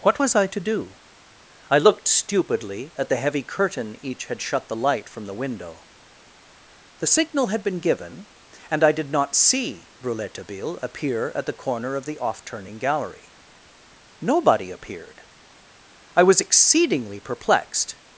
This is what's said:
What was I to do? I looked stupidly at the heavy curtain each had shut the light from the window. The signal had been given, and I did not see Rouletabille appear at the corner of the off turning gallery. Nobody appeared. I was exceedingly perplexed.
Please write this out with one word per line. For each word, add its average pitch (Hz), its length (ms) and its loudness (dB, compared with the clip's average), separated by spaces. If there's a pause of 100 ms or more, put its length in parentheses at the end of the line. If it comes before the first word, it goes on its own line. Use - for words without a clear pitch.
What 214 200 2
was 269 160 2
I 196 120 6
to 190 140 -4
do? 170 340 -4 (720)
I 139 80 4
looked 190 300 4
stupidly 120 920 -2
at 135 120 -2
the 127 80 2
heavy 135 260 -2
curtain 120 580 -4
each 127 260 -8
had 117 140 -6
shut - 280 -4
the 113 80 -4
light 120 320 0
from 110 160 -12
the 98 100 -8
window. 101 520 -8 (1120)
The 156 80 -2
signal 294 400 0
had 196 160 -4
been 185 180 -2
given, 135 460 -2 (440)
and 156 120 2
I 156 100 6
did 147 180 -4
not 143 240 0
see 185 540 0 (120)
Rouletabille 110 800 -6
appear 127 540 -4
at 139 120 -4
the 135 60 -4
corner 127 420 -4
of 131 100 -6
the 151 140 -8
off 117 260 -6
turning 104 340 -12
gallery. 127 540 -4 (880)
Nobody 156 500 2
appeared. - 520 -14 (920)
I 175 80 8
was 185 180 8
exceedingly 127 800 2
perplexed. - 800 0 (180)